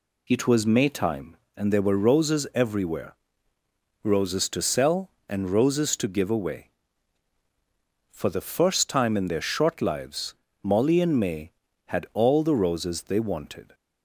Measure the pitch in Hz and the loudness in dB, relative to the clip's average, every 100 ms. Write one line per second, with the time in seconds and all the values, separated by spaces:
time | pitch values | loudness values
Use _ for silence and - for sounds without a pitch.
0 | _ _ _ 127 - 117 107 113 139 - | _ _ _ 0 4 2 4 4 2 0
1 | 87 69 76 - _ - 104 101 98 98 | -4 -4 -10 -20 _ -6 0 2 2 2
2 | 107 147 151 156 139 117 120 104 90 78 | 4 4 2 -2 -2 -2 0 0 -2 -6
3 | 71 _ _ _ _ _ _ _ _ _ | -8 _ _ _ _ _ _ _ _ _
4 | 110 101 95 92 - 92 - - 143 180 | 0 0 0 -2 -4 -4 -2 2 2 0
5 | 190 _ - 98 92 101 135 139 151 - | -6 _ -8 -4 0 2 2 0 -4 -2
6 | 113 92 95 113 85 67 _ _ _ _ | -4 -2 -2 -2 -4 -8 _ _ _ _
7 | _ _ _ _ _ _ _ _ _ _ | _ _ _ _ _ _ _ _ _ _
8 | _ - 104 90 - - 180 - - 143 | _ -4 -2 -2 -6 0 0 0 -2 0
9 | 117 107 92 80 - - 156 - 101 73 | 0 0 -2 -4 -4 0 -2 0 -2 -2
10 | 65 - - _ _ _ 98 104 143 175 | -8 -12 -12 _ _ _ 0 2 4 2
11 | 175 139 95 78 80 _ _ _ - 90 | 2 0 0 -4 -10 _ _ _ -6 -6
12 | - 104 120 151 156 139 90 85 87 82 | -4 0 2 2 2 2 2 0 -4 -8
13 | - 101 110 82 73 - 55 _ _ _ | -2 -2 -2 -6 -8 -18 -20 _ _ _